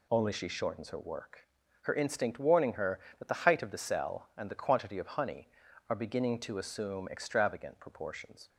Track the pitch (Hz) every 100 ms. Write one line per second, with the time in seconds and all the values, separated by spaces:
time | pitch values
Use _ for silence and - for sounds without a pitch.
0 | _ 117 107 - 90 - 92 87 - 80
1 | - 73 - - _ _ _ _ - -
2 | 143 - 120 123 143 170 135 107 98 92
3 | - - - 127 175 156 110 98 - 87
4 | 73 92 - - 101 - - 127 101 98
5 | 82 - 123 67 - - - - _ 107
6 | 110 123 123 117 - 98 - - 101 95
7 | 92 - - 117 104 87 71 - - -
8 | 78 - - - -